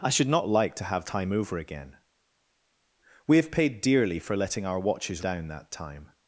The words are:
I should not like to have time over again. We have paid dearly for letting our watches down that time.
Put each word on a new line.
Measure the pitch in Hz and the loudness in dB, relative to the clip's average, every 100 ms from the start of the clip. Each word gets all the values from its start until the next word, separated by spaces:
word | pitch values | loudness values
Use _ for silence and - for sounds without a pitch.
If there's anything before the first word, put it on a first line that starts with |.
I | 131 | 2
should | - 135 | 2 2
not | 156 95 | 2 4
like | 107 104 - | 2 2 -2
to | |
have | 95 92 | -4 -4
time | - 101 95 | -2 -4 0
over | 104 104 87 | -2 -2 -6
again. | 80 76 69 - _ _ _ _ _ _ _ _ _ _ _ - - | -8 -12 -12 -20 _ _ _ _ _ _ _ _ _ _ _ -10 4
We | |
have | 160 156 | 4 6
paid | - 151 110 | 2 0 2
dearly | 131 135 107 82 | 4 4 4 -2
for | - | -2
letting | 101 95 - | -2 0 -2
our | 95 92 | -2 0
watches | 95 - - 85 | 0 -2 -4 -6
down | 95 90 80 | -4 -4 -6
that | 76 - | -12 -14
time. | - 78 73 76 _ | -14 -12 -14 -18 _